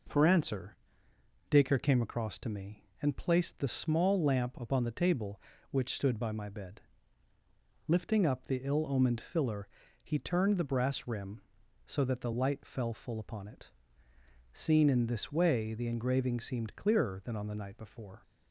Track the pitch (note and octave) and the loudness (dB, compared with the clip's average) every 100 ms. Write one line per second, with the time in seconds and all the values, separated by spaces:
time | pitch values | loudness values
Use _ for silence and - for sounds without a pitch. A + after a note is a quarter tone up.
0 | - C#3+ D#3 F#3 - G2 F#2 - _ _ | 0 4 6 4 2 -6 -8 -18 _ _
1 | _ _ _ _ _ D3 C3+ C3+ - B2+ | _ _ _ _ _ 4 6 2 4 2
2 | A#2 A#2+ A2 - A#2 G2+ G2 G#2 _ _ | 2 -2 -4 -4 -6 -6 -8 -14 _ _
3 | D3 C#3 - E3+ F3 - C3 - - D#3 | -2 0 2 2 2 -4 -4 -2 -2 2
4 | F#3 G3+ D3 C3 B2 - A#2 B2+ A#2+ - | 2 2 2 2 0 -6 -2 0 0 0
5 | F3+ C#3 G#2 G2+ - - _ C3+ B2+ - | 0 0 -4 -8 -18 -20 _ -2 -2 0
6 | C#3 A2 A2+ G#2+ G#2 G2+ F#2 G#2 - _ | 0 0 -2 -4 -6 -8 -12 -14 -20 _
7 | _ _ _ _ _ _ _ _ - F3 | _ _ _ _ _ _ _ _ 0 0
8 | - A3 E3+ B2+ - C3 C3+ D3 D#3 C3+ | 2 2 2 0 -2 -4 0 -2 0 2
9 | B2+ A#2 - E3+ C3 G#2 G2+ - - _ | 2 0 -2 -2 0 -2 -8 -18 -20 _
10 | - D3+ - F3 G3 F#3+ D3+ C3 B2+ C3+ | -4 -4 0 0 2 0 0 0 0 -2
11 | - G#2+ G2 G#2+ _ _ _ _ - - | -4 -4 -6 -10 _ _ _ _ -8 -2
12 | B2+ B2 B2 A#2 C3+ D3 - - A#2 A2+ | 0 0 -2 -2 -2 -2 -6 -4 -4 -6
13 | - A2 - G#2+ G2+ B2+ - _ _ _ | -6 -8 -6 -10 -10 -14 -20 _ _ _
14 | - - - - - - - D#3 D3+ B2 | -20 -20 -20 -20 -20 -8 2 4 6 4
15 | A#2 A#2 - D3 F3 B2 A2 A2 A#2+ A#2 | 2 -2 -2 0 2 2 -2 -4 -2 -2
16 | B2 C3 B2 A#2+ - A#2+ A2 - G3+ A3+ | 0 0 0 -2 -4 -4 -6 -2 0 2
17 | A2+ F#2+ - A2 G#2+ G#2+ G2+ F#2+ G#2+ - | 0 -4 -6 -6 -4 -6 -8 -12 -16 -14
18 | G2+ F#2+ _ _ _ | -14 -16 _ _ _